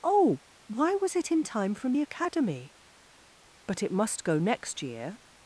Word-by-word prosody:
'Oh! 380 +3 +5 0.3
why 300 - +2
was 385 -2 0
it 335 -2 0
in 320 -1 +4
time 210 -6 -1
from 255 +4 -1
the 280 +4 +3
Academy! 295 - -2 0.9
But 195 -1 -3
it 205 - -1
must 215 +4 +1
go 165 -4 +3
next 180 -2 -1
year.' 140 - -8
235 Hz, 165 wpm, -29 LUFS, -, 0.9 s, Oh